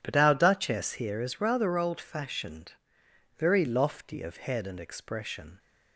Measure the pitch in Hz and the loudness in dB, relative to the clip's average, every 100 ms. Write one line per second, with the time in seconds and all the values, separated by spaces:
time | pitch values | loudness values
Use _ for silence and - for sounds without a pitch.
0 | - 143 151 139 175 196 - 107 - - | 2 6 6 8 6 4 0 -2 -4 -6
1 | 113 107 127 - 214 247 202 175 175 165 | -4 -2 -4 -2 -2 0 0 0 -2 -4
2 | - 156 139 - 85 78 80 - _ _ | -8 -8 -8 -8 -8 -12 -16 -20 _ _
3 | _ _ _ _ 160 196 143 117 143 - | _ _ _ _ 2 4 2 2 0 0
4 | - 101 85 - - 123 95 92 82 - | -12 -8 -8 -8 -6 -4 -6 -10 -10 -14
5 | - 110 107 - 76 87 _ _ _ | -8 -8 -8 -12 -14 -20 _ _ _